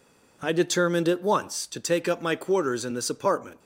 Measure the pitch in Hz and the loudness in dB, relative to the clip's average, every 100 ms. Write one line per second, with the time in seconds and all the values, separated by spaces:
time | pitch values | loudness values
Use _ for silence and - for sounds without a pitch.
0 | _ _ _ _ 151 165 175 180 175 170 | _ _ _ _ 0 0 2 2 2 2
1 | 165 180 190 190 - - - 127 - 170 | 2 2 2 2 0 -10 -8 -8 -2 0
2 | 175 175 170 160 - 190 143 123 123 120 | 0 -2 -2 -2 0 0 2 -2 -4 -4
3 | - 143 196 165 - - | -4 -2 0 0 -4 -20